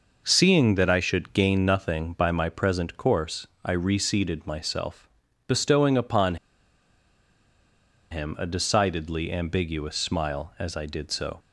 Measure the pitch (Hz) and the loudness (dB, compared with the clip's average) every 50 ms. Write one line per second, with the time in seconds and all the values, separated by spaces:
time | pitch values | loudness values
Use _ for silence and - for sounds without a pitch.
0 | _ _ _ _ _ - - - 175 185 190 165 127 110 101 92 92 87 90 92 | _ _ _ _ _ 0 2 4 6 6 6 6 6 6 4 4 4 4 4 2
1 | 87 - - 90 90 - _ 101 98 98 98 95 95 95 95 95 - - 82 80 | 2 0 -2 -2 -2 0 _ 2 4 4 4 2 4 2 2 2 0 -4 -4 -4
2 | 80 82 85 - 85 85 85 85 82 82 - - - 98 90 90 85 80 - - | -4 -6 0 0 0 2 2 0 -2 -4 -4 -2 -2 0 0 0 -4 -6 -8 -4
3 | - 131 113 85 78 80 - - - _ _ _ _ 92 90 90 85 95 101 98 | 0 0 0 0 0 -4 -8 -12 -14 _ _ _ _ -4 -2 0 0 0 0 0
4 | - - - 101 98 85 82 78 - 82 76 78 - - - - 82 82 - - | 0 -2 0 -2 0 -2 -4 -6 -6 -8 -10 -8 -8 -6 -6 -6 -6 -8 -10 -12
5 | _ _ _ _ _ _ _ _ _ - 127 - - - 147 143 147 139 135 127 | _ _ _ _ _ _ _ _ _ -4 -4 -2 2 2 2 4 4 4 2 0
6 | 120 - 120 104 95 92 87 85 _ _ _ _ _ _ _ _ _ _ _ _ | 0 2 2 2 2 2 0 -4 _ _ _ _ _ _ _ _ _ _ _ _
7 | _ _ _ _ _ _ _ _ _ _ _ _ _ _ _ _ _ _ _ _ | _ _ _ _ _ _ _ _ _ _ _ _ _ _ _ _ _ _ _ _
8 | _ _ 82 80 73 76 - - 95 87 90 90 - - - 110 101 95 82 85 | _ _ -8 -6 -6 -6 -6 -6 -6 -4 -4 -4 -2 0 2 2 2 2 0 -4
9 | 78 80 80 80 82 90 90 87 85 80 82 92 87 80 80 76 73 76 - - | -6 -4 -4 -4 -4 -4 -4 -4 -4 -2 -2 -2 -2 -2 -4 -6 -6 -6 -6 -8
10 | - - 92 85 78 73 71 71 73 - _ - 98 85 - 80 76 76 76 78 | -6 -2 -2 -2 -2 -2 -4 -6 -8 -10 _ -8 -8 -8 -6 -8 -8 -6 -8 -8
11 | 73 - - - - 71 - - _ _ | -8 -8 -8 -8 -6 -8 -8 -12 _ _